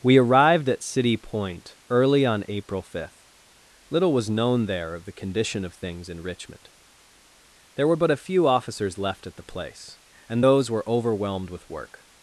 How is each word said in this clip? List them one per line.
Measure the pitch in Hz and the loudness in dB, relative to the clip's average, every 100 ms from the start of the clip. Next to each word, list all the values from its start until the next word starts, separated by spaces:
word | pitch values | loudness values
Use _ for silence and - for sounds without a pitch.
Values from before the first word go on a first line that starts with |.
We | 127 131 | 8 6
arrived | 120 127 151 170 131 | 8 6 6 4 0
at | - | -4
City | - 131 123 | -2 0 0
Point | 113 - 110 95 85 - - _ | 0 -4 -6 -6 -8 -16 -20 _
early | 123 135 143 | 2 4 4
on | 131 107 98 | 2 0 -4
April | 104 - 95 | -8 -6 -8
fifth. | - 87 80 - _ _ _ _ _ _ _ | -6 -10 -10 -16 _ _ _ _ _ _ _
Little | 160 180 | 0 2
was | 131 107 | 2 0
known | 107 120 123 | 0 2 2
there | 104 92 82 | 0 -4 -6
of | 85 | -10
the | 92 | -14
condition | - 95 95 107 104 | -10 -6 -4 -4 -4
of | 90 | -8
things | - 90 87 87 | -8 -10 -10 -12
in | 85 | -10
Richmond. | 87 87 - 107 - _ _ _ _ _ _ _ _ _ _ | -10 -12 -16 -20 -20 _ _ _ _ _ _ _ _ _ _
There | - 147 | -2 0
were | |
but | 165 165 | 2 2
a | 143 | 0
few | - 185 156 | 0 2 4
officers | 127 120 - 98 90 | 2 -2 -6 -6 -4
left | 98 95 92 | -6 -6 -14
at | - | -16
the | |
place, | - 92 73 - - - _ - - | -14 -10 -10 -12 -20 -20 _ -20 -6
and | 117 | 2
those | 131 139 117 | 4 4 2
were | 110 110 | -4 -2
overwhelmed | 120 117 104 101 95 92 | 0 0 -2 -2 -4 -8
with | 87 - | -12 -12
work. | 80 60 - _ _ | -12 -12 -18 _ _